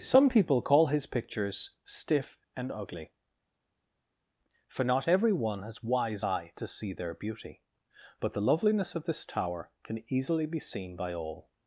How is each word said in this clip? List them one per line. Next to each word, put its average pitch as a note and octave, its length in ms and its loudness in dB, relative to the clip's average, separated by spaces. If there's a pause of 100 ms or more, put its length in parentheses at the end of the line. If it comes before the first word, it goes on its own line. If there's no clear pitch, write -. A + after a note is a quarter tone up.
Some C4+ 280 6
people D3 340 4
call D3+ 240 6
his C#3+ 180 0
pictures - 680 -4 (100)
stiff - 540 -2 (160)
and B2+ 160 -4
ugly, F#2 400 -8 (1600)
for - 160 -2
not B2+ 240 0
every G3+ 240 4
one G#2+ 300 0
has A2 200 -10
wise A2 440 0
eye F2+ 320 -2
to - 100 -6
see G2 260 -4
their E2+ 220 -4
beauty, - 480 -8 (580)
but G#2+ 140 -2
the G#2 80 -2
loveliness F#3 540 2
of E3 80 -2
this - 200 -4
tower F2 460 -4 (140)
can A2 240 -6
easily D#3 400 0
be D#3+ 100 -4
seen F#2 380 -4
by F2+ 180 -4
all. D#2+ 360 -6 (160)